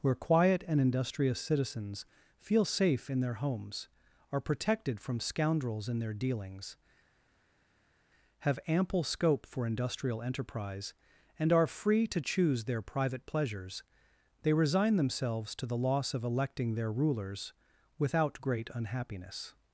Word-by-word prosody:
Where 135 Hz, -2 st, +3 dB
quiet 175 Hz, +5 st, +5 dB
and 150 Hz, -3 st, +3 dB
industrious 130 Hz, 0 st, +2 dB
citizens 110 Hz, -, -2 dB, 0.3 s
feel 215 Hz, +1 st, +3 dB
safe 170 Hz, -, +2 dB
in 130 Hz, -, 0 dB
their 125 Hz, -1 st, 0 dB
homes, 110 Hz, -5 st, -4 dB, 0.4 s
are 140 Hz, -, 0 dB
protected 150 Hz, -, -1 dB
from 120 Hz, +3 st, -4 dB
scoundrels 125 Hz, -5 st, 0 dB
in 120 Hz, -1 st, -1 dB
their 110 Hz, -1 st, -3 dB
dealings, 100 Hz, -5 st, -5 dB, 1.6 s
have 145 Hz, -2 st, +1 dB
ample 175 Hz, +1 st, +2 dB
scope 155 Hz, -2 st, +2 dB
for 125 Hz, -, -4 dB
industrial 120 Hz, 0 st, -2 dB
enterprise, 110 Hz, -6 st, -5 dB, 0.5 s
and 160 Hz, +2 st, +3 dB
are 165 Hz, -1 st, +7 dB
free 215 Hz, +5 st, +2 dB
to 175 Hz, -, -1 dB
choose 140 Hz, -, +2 dB
their 115 Hz, -2 st, -2 dB
private 130 Hz, +5 st, -3 dB
pleasures, 105 Hz, -11 st, -3 dB, 0.6 s
they 155 Hz, -, +4 dB
resign 190 Hz, +8 st, +4 dB
themselves 120 Hz, -7 st, -1 dB
to 130 Hz, -, -6 dB
the 120 Hz, 0 st, -2 dB
loss 130 Hz, +2 st, +1 dB
of 125 Hz, -3 st, -3 dB
electing 120 Hz, -1 st, -1 dB
their 110 Hz, -1 st, -2 dB
rulers 105 Hz, -7 st, -1 dB, 0.5 s
without 150 Hz, +1 st, +1 dB
great 120 Hz, -4 st, -2 dB
unhappiness. 110 Hz, -5 st, -7 dB
130 Hz, 135 wpm, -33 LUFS, 115-155 Hz, 1.6 s, are